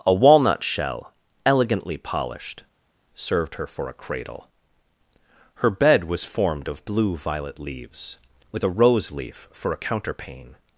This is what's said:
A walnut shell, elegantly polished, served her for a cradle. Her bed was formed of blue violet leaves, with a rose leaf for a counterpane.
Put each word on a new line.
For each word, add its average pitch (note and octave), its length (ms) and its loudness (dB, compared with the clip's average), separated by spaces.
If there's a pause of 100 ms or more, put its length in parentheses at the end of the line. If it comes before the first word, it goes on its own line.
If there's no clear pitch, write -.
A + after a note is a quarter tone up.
A F#2+ 100 4
walnut B2+ 500 6
shell, C2+ 500 -6 (320)
elegantly A#2 500 2
polished, - 680 -8 (520)
served E2 400 -2
her D#2 100 -8
for C#2 240 -8
a B1 60 -14
cradle. - 540 -10 (1120)
Her A#2 100 4
bed C3+ 340 4
was E2+ 200 -4
formed D#2+ 440 -2
of D2 180 -10
blue G#2 320 0
violet D2+ 440 -6
leaves, C2 580 -12 (320)
with G2+ 140 -4
a F#2+ 60 0
rose A2+ 420 4
leaf C2+ 400 -10
for - 200 -4
a D#2 60 -6
counterpane. C#2 760 -8 (220)